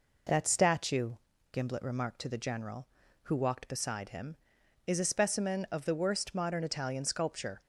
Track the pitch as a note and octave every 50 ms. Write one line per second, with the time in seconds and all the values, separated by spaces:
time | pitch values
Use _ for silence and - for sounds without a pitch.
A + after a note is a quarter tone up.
0 | _ _ _ _ _ - D#3 D#3 - - - - F#3 E3+ E3 - - - C#3+ B2+
1 | A#2+ A#2 A#2 - _ _ _ _ _ _ - C3 B2+ B2 B2 - - C3 A#2+ B2+
2 | B2 A#2 - - - C3 B2 A#2 - C3 A#2+ A2+ A2 G#2+ G#2+ B2 B2+ _ _ _
3 | _ _ _ _ _ - D#3+ C3 C3 B2+ B2+ - - _ C3 - - B2 A2+ G#2
4 | G2+ - - E2+ A2 D3 D#3+ _ _ _ _ _ _ _ _ _ _ - F3+ E3
5 | F#3 - - - G#3 G3+ - - G3+ F#3+ F#3+ F#3+ F#3+ - - D#3 C#3+ - E3 D3+
6 | F3+ F#3+ G3+ - - - - F#3+ F3 E3+ E3+ E3+ E3 D#3 - D#3 C3+ C3 C3 C3+
7 | C#3 - - - E3 D3+ - - - A2 G2 G2+ _